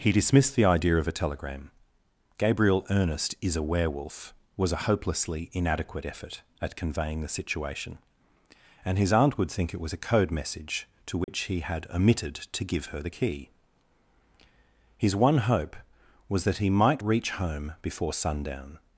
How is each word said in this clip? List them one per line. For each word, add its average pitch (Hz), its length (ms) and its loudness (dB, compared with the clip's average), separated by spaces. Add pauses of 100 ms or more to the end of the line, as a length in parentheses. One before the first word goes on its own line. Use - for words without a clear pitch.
He 107 100 4
dismissed 135 440 6
the 110 100 6
idea 87 320 4
of 80 100 2
a 82 100 -4
telegram. 69 520 -6 (720)
"Gabriel 104 500 4
Ernest 92 500 0
is 90 160 -2
a 80 60 0
werewolf" 76 720 -2 (240)
was 92 140 0
a - 180 -2
hopelessly 85 640 -2
inadequate 80 540 -2
effort - 340 -12 (180)
at - 160 -6
conveying 78 460 -4
the 78 60 -6
situation, - 720 -8 (840)
and 92 140 0
his 98 160 4
aunt 131 240 6
would 92 140 0
think 85 240 -2
it - 60 -8
was 80 120 -6
a - 120 -12
code 98 260 4
message - 580 -6 (160)
to - 140 -4
which - 220 -4
he 92 180 -4
had 80 320 -6
omitted 87 420 4
to - 320 -8
give 82 220 -2
her 73 160 -8
the 85 120 -8
key. 71 380 -4 (1500)
His 98 200 2
one 135 220 4
hope 104 360 0 (540)
was 98 180 0
that 95 140 0
he 101 100 2
might 107 340 4
reach 110 300 0
home 76 440 -6 (100)
before 78 300 -4
sundown. 73 680 -6 (180)